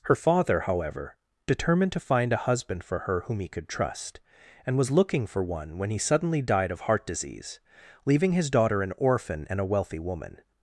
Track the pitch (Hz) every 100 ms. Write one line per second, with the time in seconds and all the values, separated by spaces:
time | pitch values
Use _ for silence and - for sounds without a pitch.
0 | - 135 160 180 170 87 - 90 78 69
1 | 69 _ _ _ - - - 170 190 175
2 | - 127 120 117 - 120 - 90 - 87
3 | - 90 - 107 87 - 80 - 80 -
4 | - - _ _ - - - 127 131 151
5 | 196 160 107 98 90 82 78 85 101 107
6 | - 151 170 156 120 98 92 87 - 107
7 | - 82 69 52 - - _ - - -
8 | - 143 190 180 151 131 110 104 95 -
9 | 131 123 - 78 73 95 95 101 90 82
10 | 85 87 50 - _ _